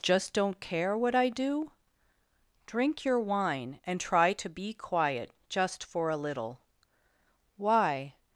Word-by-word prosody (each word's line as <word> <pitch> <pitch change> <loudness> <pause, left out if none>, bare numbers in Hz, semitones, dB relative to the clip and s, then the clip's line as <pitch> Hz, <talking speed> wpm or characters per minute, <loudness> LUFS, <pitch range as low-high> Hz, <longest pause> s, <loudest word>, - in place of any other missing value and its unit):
'Just 185 +1 +3
don't 200 -2 +1
care 185 +4 -1
what 245 +1 +2
I 255 0 +5
do?' 280 +5 -2 0.9
'Drink 265 +7 -1
your 255 -2 +4
wine 185 - -1
and 180 0 -3
try 175 +1 +5
to - - -7
be 190 +6 -8
quiet 150 - -1 0.2
just 185 -1 -1
for 165 -2 -2
a 155 - 0
little.' 130 -5 -6 1.0
'Why?' 200 - +2
190 Hz, 135 wpm, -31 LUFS, 160-225 Hz, 1.0 s, I